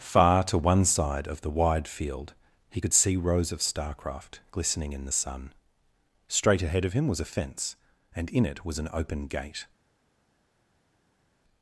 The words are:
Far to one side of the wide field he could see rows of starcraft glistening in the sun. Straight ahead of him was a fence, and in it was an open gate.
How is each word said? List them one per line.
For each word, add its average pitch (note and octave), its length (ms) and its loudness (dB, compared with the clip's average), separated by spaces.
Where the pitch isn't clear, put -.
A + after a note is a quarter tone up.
Far F#2 440 6
to F#2+ 120 0
one F2+ 260 6
side D2 440 0
of D2+ 140 -8
the D#2 100 -4
wide D#2+ 360 2
field C#2+ 460 -8
he - 120 -4
could - 160 0
see F#2+ 240 4
rows F2 340 2
of D#2 80 -8
starcraft D2 800 -8
glistening D#2 420 -4
in C2+ 100 -8
the C2+ 80 -8
sun. C2+ 420 -6
Straight G2 340 4
ahead F2+ 220 0
of F#2 80 -2
him D3 160 0
was A2 100 0
a A#2 60 -4
fence, - 500 -6
and E2+ 160 -6
in B2 160 2
it C#2+ 180 -8
was D#2 140 -6
an D#2 140 -4
open D2+ 340 -4
gate. C#2+ 400 -8